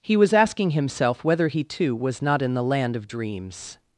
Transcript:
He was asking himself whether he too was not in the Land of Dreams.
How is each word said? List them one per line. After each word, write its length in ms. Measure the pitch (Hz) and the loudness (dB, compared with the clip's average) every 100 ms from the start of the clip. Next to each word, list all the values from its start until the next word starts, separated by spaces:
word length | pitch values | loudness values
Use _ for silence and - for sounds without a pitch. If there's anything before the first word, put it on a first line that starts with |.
He 140 | - 214 | 2 4
was 160 | 202 | 6
asking 380 | 214 220 - 190 | 6 4 2 0
himself 520 | 151 139 - 123 123 | 0 -2 0 0 0
whether 240 | 156 165 160 | 0 2 0
he 160 | 156 | -2
too 320 | - - 160 | -6 -2 -2
was 280 | 117 131 123 | 0 -4 -2
not 180 | 143 143 | -2 0
in 140 | 127 | 0
the 80 | 127 | -2
Land 320 | 123 139 123 | 0 0 -2
of 120 | 120 | -4
Dreams. 720 | 104 117 110 98 95 92 - - _ | -8 -8 -6 -8 -10 -14 -18 -20 _